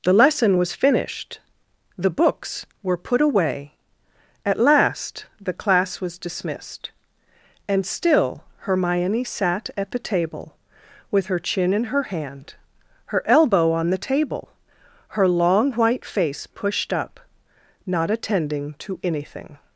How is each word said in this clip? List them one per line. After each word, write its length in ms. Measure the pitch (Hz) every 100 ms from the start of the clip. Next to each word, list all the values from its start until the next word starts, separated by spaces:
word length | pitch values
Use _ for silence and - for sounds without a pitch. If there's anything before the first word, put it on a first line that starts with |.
The 100 | -
lesson 440 | 196 277 - 214 180
was 180 | 180
finished, 640 | - 277 214 - - - - _ _ _ _ _ -
the 120 | 180
books 540 | 180 330 - - - - _
were 140 | 185 180
put 240 | - 247
away, 540 | 302 233 160 127 143 _ _ _ _ _ _ _ 202
at 120 | -
last 680 | 254 294 139 - - - - _
the 140 | 196
class 480 | 185 214 185 185 -
was 180 | 180 -
dismissed. 720 | 175 - 165 - - - - _ _ _ _ _ _ _ -
And 180 | 196
still 600 | 190 - 339 262 131 - - _
Hermione 680 | - 185 175 175 180 220
sat 440 | 254 - 185 180 -
at 160 | - 196
the 80 | 247
table, 560 | - 190 165 - 156 _ _ _ - - _
with 160 | 202 185
her 120 | 180
chin 340 | - - 180
in 120 | 202
her 180 | 226 277
hand, 520 | 269 165 139 139 - - _ _ _ _ -
her 160 | 208
elbow 480 | - 269 294 190 165
on 160 | 165 170
the 80 | 185
table, 560 | - 277 269 123 - _ _ _ _ _ _
her 180 | - 185
long 440 | 175 170 196 269
white 340 | 226 226 247
face 400 | - - 160 139
pushed 480 | - - 101 - -
up, 260 | 170 - - - _ _ _ _ _ -
not 240 | 180 165
attending 640 | 226 - 196 147 147 143 147
to 220 | - 185
anything. 560 | 180 156 147 - - 143 _